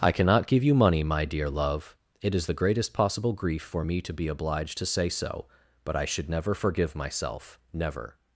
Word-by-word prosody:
I 90 - +7
cannot 95 +6 +5
give 130 -1 +4
you 145 0 +6
money, 95 - +6
my 75 0 0
dear 75 -1 -3
love! 75 +1 -3 0.3
It 100 -1 0
is 90 -4 0
the - - -1
greatest 105 +4 +1
possible 110 +3 +1
grief 85 -5 -3
for 85 -3 -5
me 85 +3 -1
to 90 - -8
be 80 -1 -4
obliged 75 0 -3
to - - -3
say 90 -1 +1
so, - - -4 0.4
but - - -3
I - - -1
should - - -2
never 80 +5 -1
forgive 90 -6 0
myself, - - -6
never 80 -3 -6
85 Hz, 210 wpm, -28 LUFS, 80-100 Hz, 0.4 s, I